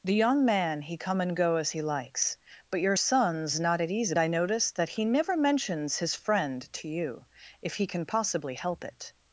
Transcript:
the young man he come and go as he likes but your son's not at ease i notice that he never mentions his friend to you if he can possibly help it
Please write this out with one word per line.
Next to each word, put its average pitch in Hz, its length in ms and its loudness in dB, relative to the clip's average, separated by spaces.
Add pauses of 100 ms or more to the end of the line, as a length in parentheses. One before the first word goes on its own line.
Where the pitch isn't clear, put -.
the 190 120 2
young 254 300 4
man 175 360 2
he 160 160 -8
come 185 240 0
and 180 160 0
go 170 200 4
as 156 140 0
he 156 120 -4
likes 147 540 -2 (340)
but 180 100 0
your 190 160 2
son's 165 640 0
not 170 220 2
at 165 100 0
ease 208 260 0
i 165 100 4
notice 180 440 0
that 170 180 0
he 220 140 -2
never 302 320 2
mentions 262 640 0
his 170 180 -2
friend 147 580 -2
to - 140 -10
you 156 380 -4 (360)
if - 140 -6
he 202 120 0
can 175 180 -4
possibly 156 480 -2
help 175 320 -4
it - 280 -14 (180)